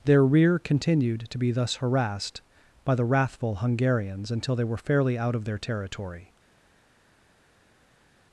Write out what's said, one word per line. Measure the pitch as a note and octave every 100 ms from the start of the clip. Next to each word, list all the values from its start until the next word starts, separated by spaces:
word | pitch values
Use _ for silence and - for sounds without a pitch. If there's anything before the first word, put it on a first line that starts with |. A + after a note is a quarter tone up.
Their | - C#3+
rear | C3+ D3+ E3 F3
continued | - D3 - D#3+ A#2+ A2+ A#2
to | B2
be | B2
thus | A#2+ A#2+
harassed | - B2 C3 A2+ G2+ - - _ _ _ _
by | -
the | B2
wrathful | A#2+ C3+ C3 - A#2
Hungarians | G2 B2 A#2 C3 A#2+ G2 G2 G#2
until | A#2 B2
they | B2
were | A2+ A2+
fairly | - C#3+ C3 A#2+
out | A#2+
of | A#2
their | A2 G#2
territory. | - A2 F#2+ - F#2+ E2+ F#2 _ _ _ _ _ _ _ _ _ _ _ _ _ _ _ _ _ _ _ _